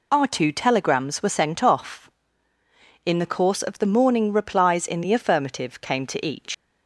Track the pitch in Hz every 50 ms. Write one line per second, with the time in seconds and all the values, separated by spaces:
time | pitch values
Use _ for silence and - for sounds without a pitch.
0 | _ _ 285 294 285 - - - 165 151 147 - - 247 240 202 - 165 139 127
1 | 131 139 - - - 165 - - 156 151 165 - 240 240 156 127 - - - -
2 | - _ _ _ _ _ _ _ _ _ _ _ _ _ _ _ - _ _ _
3 | _ 175 170 170 175 - - - 180 185 202 - - - - - 214 196 196 240
4 | 262 262 247 233 214 208 202 214 202 - - 196 180 180 175 175 - - - 170
5 | 175 180 220 240 - - 180 151 139 131 - - 127 127 - - - - 139 131
6 | 135 127 - - - - 123 - _ - - _ _ _ _ _ _